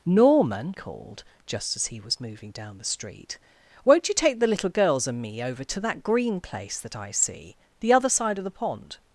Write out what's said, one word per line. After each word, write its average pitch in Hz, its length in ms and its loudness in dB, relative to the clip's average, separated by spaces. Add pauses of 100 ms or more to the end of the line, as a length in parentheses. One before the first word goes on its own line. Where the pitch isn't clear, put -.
"Norman," 185 680 4
called, - 500 -14 (240)
just - 280 -6
as - 120 -4
he 113 120 -12
was 110 220 -6
moving 107 300 -12
down 104 260 -14
the 101 80 -18
street," - 540 -10 (440)
won't 302 260 6
you 403 60 0
take 269 240 2
the 233 80 4
little 208 220 0
girls 160 380 2
and 120 140 -4
me 113 220 -8
over 127 200 -6
to - 180 -6
that 214 220 -4
green 226 360 0
place, 98 400 -10
that - 160 -14
I 104 160 -10
see, - 460 -4 (220)
the 226 120 0
other 254 180 6
side 220 280 0
of 190 80 -8
the 190 60 -6
pond 117 460 -8 (180)